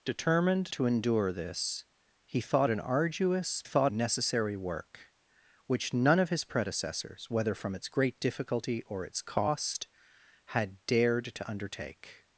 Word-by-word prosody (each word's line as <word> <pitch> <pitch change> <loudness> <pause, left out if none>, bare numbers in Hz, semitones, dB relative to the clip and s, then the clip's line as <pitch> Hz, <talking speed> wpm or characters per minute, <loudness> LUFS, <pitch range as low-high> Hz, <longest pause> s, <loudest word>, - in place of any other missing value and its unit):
Determined 180 +3 +2
to 135 - 0
endure 115 -5 +2
this, 85 -3 -3 0.4
he - - -2
thought - - +3
an 110 -2 +1
arduous 170 +7 +1
thought 140 -1 +3
necessary 115 -1 +1
work, 90 -4 -8 0.5
which 130 0 -1
none 140 +7 +6
of 185 -2 +3
his 170 -3 0
predecessors, 105 -7 -3
whether 110 -2 0
from 100 0 -5
its 95 - -7
great 135 -2 +1
difficulty 120 -2 -2
or 95 -4 -6
its - - -4
cost, 150 0 -1 0.6
had 95 -4 -3
dared 120 0 +4
to - - -8
undertake. 100 -2 -9
120 Hz, 135 wpm, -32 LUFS, 105-140 Hz, 0.6 s, none